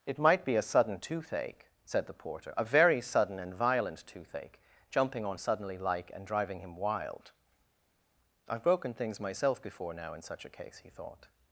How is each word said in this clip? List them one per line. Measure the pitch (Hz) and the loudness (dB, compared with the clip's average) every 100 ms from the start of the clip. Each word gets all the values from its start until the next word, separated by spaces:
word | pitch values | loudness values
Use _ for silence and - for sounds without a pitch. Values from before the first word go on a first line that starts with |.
| - | -6
"It | 135 | 4
might | 156 185 | 6 6
be | - | 4
a | 110 | 2
sudden | - 135 110 95 | 6 4 4 -2
toothache," | - 165 - 87 62 - - _ | -4 -6 -4 -4 -4 -10 -20 _
said | - 104 - | -2 -2 -2
the | 80 | -10
porter, | 82 76 - - | -10 -10 -6 -4
"a | |
very | 113 139 175 135 | 4 6 8 6
sudden | - 120 101 95 | 2 2 2 0
and | 90 | -8
violent | 92 120 127 98 80 - | 0 2 4 0 -6 -14
toothache, | 95 82 73 - - _ _ _ | -16 -10 -10 -10 -20 _ _ _
jumping | 139 135 131 | 0 0 -2
on | 104 92 | -4 -4
suddenly | - 107 98 92 | -2 -2 -2 -4
like | 95 90 87 | -2 -2 -4
and | 92 95 | -12 -4
driving | 104 98 92 | -2 -2 -4
him | 92 85 | -10 -4
wild. | 101 107 76 50 - _ _ _ _ _ _ _ _ _ _ _ - | -2 -2 -4 -10 -16 _ _ _ _ _ _ _ _ _ _ _ -8
I've | 117 | 0
broken | 165 180 131 | 2 2 0
things | 113 113 104 | -4 -6 -4
myself | 101 95 139 123 | -6 0 0 0
before | 101 - 87 82 | -8 -8 -8 -6
now | 80 | -8
in | 80 | -10
such | - 80 - | -10 -12 -12
a | |
case..." | - - - | -14 -16 -16
He | - | -20
thought. | - 87 - - _ _ | -14 -14 -14 -20 _ _